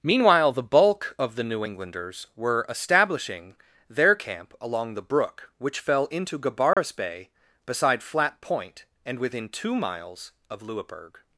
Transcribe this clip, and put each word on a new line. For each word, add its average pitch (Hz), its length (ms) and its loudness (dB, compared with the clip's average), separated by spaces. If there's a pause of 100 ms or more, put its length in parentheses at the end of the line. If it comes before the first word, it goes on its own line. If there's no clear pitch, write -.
Meanwhile 170 500 6
the 123 100 -2
bulk 190 560 4
of 120 160 -2
the 120 80 -2
New 113 200 -2
Englanders 92 640 -8 (100)
were 117 320 0
establishing 131 840 0 (340)
their 156 260 4
camp 92 460 -10
along 117 340 -4
the 101 60 -6
brook 127 560 -2
which 131 240 -4
fell 139 240 0
into 165 340 -6
Gabarus 143 560 0
Bay 90 340 -8 (360)
beside 127 360 0
Flat 147 380 -2
Point 110 460 -8 (200)
and 123 140 -8
within 117 300 -4
two 233 260 -6
miles 90 560 -6 (180)
of 107 140 -12
Louisbourg. 92 560 -10 (180)